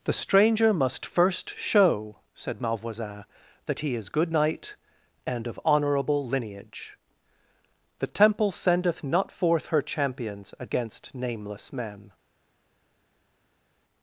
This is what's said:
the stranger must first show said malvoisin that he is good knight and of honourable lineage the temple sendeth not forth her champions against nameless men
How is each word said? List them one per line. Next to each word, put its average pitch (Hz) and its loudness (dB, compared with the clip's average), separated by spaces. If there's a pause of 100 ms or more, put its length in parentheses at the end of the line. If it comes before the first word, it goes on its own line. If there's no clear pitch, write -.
the - 2
stranger 220 4
must 139 0
first - 0
show 107 2 (160)
said 113 -8
malvoisin 107 -4 (440)
that - -2
he 143 -2
is 107 -4
good 160 0
knight 156 0 (500)
and 120 -4
of 117 -6
honourable 143 2
lineage 110 -6 (1000)
the 135 -2
temple 208 4
sendeth 175 0
not 147 0
forth 165 0
her 151 2
champions 123 -4
against - -4
nameless 113 -6
men 104 -8 (1900)